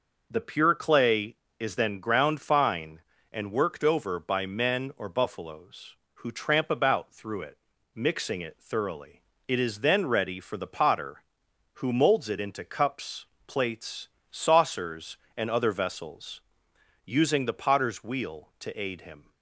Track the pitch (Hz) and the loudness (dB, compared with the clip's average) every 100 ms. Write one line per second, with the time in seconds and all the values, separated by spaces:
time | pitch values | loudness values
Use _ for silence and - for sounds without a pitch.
0 | _ _ _ 113 - 147 165 170 - 151 | _ _ _ -4 -4 2 4 4 4 6
1 | 123 110 104 - _ _ 110 95 110 98 | 8 4 0 -10 _ _ -6 0 0 0
2 | 104 117 147 151 - 147 131 87 80 78 | 2 4 4 0 2 4 4 0 -8 -16
3 | _ _ _ 107 104 110 165 - 151 160 | _ _ _ -8 -4 0 0 2 2 2
4 | 98 87 - 95 95 101 123 127 135 - | -2 -6 -2 -2 -2 -2 0 0 -4 -8
5 | 101 127 127 - 80 78 87 - - _ | -4 0 -2 -2 -12 -14 -16 -20 -20 _
6 | _ _ 120 - - 151 156 147 135 107 | _ _ -10 -6 0 0 0 0 2 0
7 | - - 110 104 76 - _ _ _ 117 | -4 -14 -8 -8 -8 -14 _ _ _ -4
8 | 135 165 - 95 82 - - 113 101 78 | -4 -2 -6 -6 -8 -14 -6 -4 -4 -8
9 | 71 _ _ _ - 123 123 104 135 202 | -14 _ _ _ -4 0 0 0 2 2
10 | 160 113 92 92 - 98 90 - 147 92 | 2 0 0 -6 -10 -10 -10 0 2 2
11 | 69 71 _ _ _ _ _ - 127 123 | -4 -14 _ _ _ _ _ -6 -2 4
12 | 156 214 113 98 101 98 87 - 143 - | 4 4 0 -6 -6 -10 -12 -2 -2 -2
13 | - - - _ - 139 123 110 - - | -14 -14 -18 _ -8 -2 -2 -4 -12 -12
14 | - _ _ - - 160 160 - 87 80 | -16 _ _ -4 6 6 6 -2 -6 -8
15 | - - _ - 113 117 117 95 92 - | -12 -18 _ -6 -2 2 2 2 -2 -4
16 | 80 73 - - _ _ _ _ _ _ | -12 -12 -16 -18 _ _ _ _ _ _
17 | - 123 156 147 120 - - 139 127 101 | -2 0 2 2 0 -2 2 2 2 -4
18 | 104 131 87 78 - _ - 110 98 90 | -6 -4 -6 -8 -18 _ -12 -6 -6 -8
19 | 87 73 _ _ | -14 -18 _ _